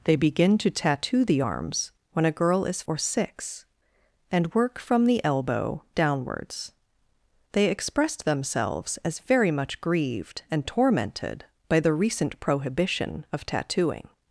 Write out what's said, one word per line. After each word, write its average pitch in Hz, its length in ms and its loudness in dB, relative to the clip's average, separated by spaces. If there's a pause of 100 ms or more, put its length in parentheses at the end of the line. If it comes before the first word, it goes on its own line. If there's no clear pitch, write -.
They 160 120 4
begin 165 440 4
to 208 120 2
tattoo 175 520 0
the 156 180 2
arms 80 520 -4 (220)
when 160 120 2
a 165 60 4
girl 175 340 2
is - 200 -4
or 156 120 -4
six, - 680 -6 (680)
and 170 220 0
work 240 240 0
from 240 280 2
the 240 180 2
elbow 131 600 -2 (120)
downwards. - 800 -2 (800)
They 202 140 4
expressed - 580 -2
themselves 127 800 -2
as 156 160 -4
very 240 300 4
much 143 280 -4
grieved 143 640 -2 (100)
and 151 160 -2
tormented 214 760 0 (240)
by 160 100 6
the 160 140 4
recent 170 460 -2
prohibition 143 920 -2
of - 140 -6
tattooing. - 640 -2 (220)